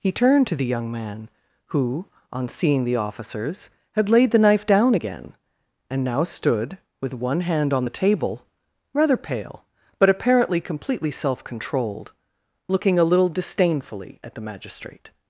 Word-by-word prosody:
He 195 - +1
turned 260 +5 +4
to 175 - -2
the 135 -3 -2
young 120 -2 -3
man, 110 -1 -8 0.4
who, 140 +6 -2 0.3
on 125 -1 -4
seeing 145 -6 +1
the 120 0 0
officers 110 - -6 0.2
had 215 -1 0
laid 235 +3 +6
the 230 - +6
knife 210 -1 +5
down 220 +4 +5
again, 105 - -4 0.6
and 135 -1 -2
now 130 +5 0
stood, 125 - -1 0.2
with 135 0 -5
one 125 +6 -2
hand 155 -5 0
on 130 -2 +1
the 120 - -5
table, 205 +2 0 0.5
rather 295 -2 +3
pale, - - -8 0.4
but 195 0 +8
apparently 235 -3 +3
completely 165 - -4
self 135 -2 -3
controlled, 115 -2 -5 0.6
looking 190 -1 +2
a 170 - +6
little 180 +2 +4
disdainfully 155 - -2
at - - -14
the 110 - -11
magistrate. 110 -3 -11
155 Hz, 155 wpm, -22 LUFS, 120-195 Hz, 0.6 s, but